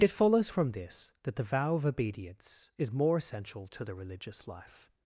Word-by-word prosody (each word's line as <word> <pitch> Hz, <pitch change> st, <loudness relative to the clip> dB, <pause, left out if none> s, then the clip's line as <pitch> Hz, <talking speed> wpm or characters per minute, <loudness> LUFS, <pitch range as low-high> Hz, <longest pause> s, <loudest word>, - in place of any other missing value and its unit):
It 205 Hz, -, +10 dB
follows 215 Hz, +1 st, +6 dB
from 170 Hz, -9 st, +2 dB
this 95 Hz, -5 st, -5 dB
that -, -, -3 dB
the 135 Hz, -, -1 dB
vow 135 Hz, +8 st, +2 dB
of 155 Hz, -3 st, 0 dB
obedience 105 Hz, -8 st, -3 dB
is 145 Hz, -8 st, -1 dB
more 150 Hz, +6 st, +4 dB
essential 105 Hz, -, -5 dB
to 120 Hz, +5 st, -8 dB
the 100 Hz, -, -7 dB
religious 95 Hz, 0 st, -10 dB
life. -, -, -15 dB
125 Hz, 190 wpm, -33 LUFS, 100-160 Hz, -, It